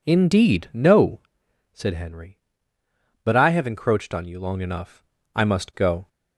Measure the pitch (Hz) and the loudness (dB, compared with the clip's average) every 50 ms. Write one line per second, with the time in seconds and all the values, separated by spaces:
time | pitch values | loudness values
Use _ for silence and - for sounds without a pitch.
0 | _ 151 165 185 185 165 185 208 240 190 107 87 - - - 117 127 170 202 170 | _ 2 2 2 4 4 4 4 4 4 2 -2 -4 -10 -8 0 4 4 6 6
1 | 110 82 - - _ _ _ _ _ _ _ _ _ _ _ - - 104 87 80 | 4 2 -2 -12 _ _ _ _ _ _ _ _ _ _ _ -8 -6 -6 -6 -6
2 | 85 82 82 82 85 95 98 _ _ _ _ _ _ _ _ _ _ _ _ _ | -12 -12 -14 -18 -20 -20 _ _ _ _ _ _ _ _ _ _ _ _ _ _
3 | _ _ _ _ _ 113 110 123 139 165 170 170 139 123 110 - - 123 110 101 | _ _ _ _ _ 0 2 4 2 2 2 0 -4 -4 -8 -4 -2 -2 0 0
4 | - - - 85 87 87 87 92 95 92 95 92 92 90 90 85 - _ _ _ | -2 -6 -8 -8 -8 -10 -12 -8 -8 -6 -6 -6 -6 -6 -8 -8 -10 _ _ _
5 | _ _ _ _ _ _ _ 113 107 104 98 92 - - _ - 101 90 85 87 | _ _ _ _ _ _ _ -2 0 0 0 -2 -4 -10 _ 0 0 0 0 -2
6 | 98 _ _ _ _ _ _ | -8 _ _ _ _ _ _